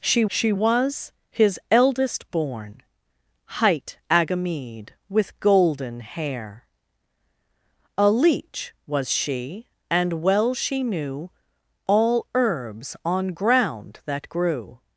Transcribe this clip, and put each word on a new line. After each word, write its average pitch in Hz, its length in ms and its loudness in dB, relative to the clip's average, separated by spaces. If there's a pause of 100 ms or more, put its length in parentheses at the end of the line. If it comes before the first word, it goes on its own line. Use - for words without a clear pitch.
She 233 260 2
she 220 240 0
was: 233 600 0 (180)
"His 208 280 2 (140)
eldest 254 580 2
born, 123 520 -4 (640)
hight - 520 -2 (120)
Agamede, 160 800 0 (160)
with 202 320 -2
golden 147 600 4
hair, 117 680 -8 (1300)
A 202 140 4
leech 247 640 0 (120)
was 139 240 -2
she, 139 580 -6 (220)
and 175 320 0
well 208 320 2
she 269 300 -4
knew 156 460 -4 (560)
all 226 480 2
herbs 131 600 -2 (120)
on 185 260 0
ground 165 720 -2
that 143 240 -6
grew." 156 520 -4 (160)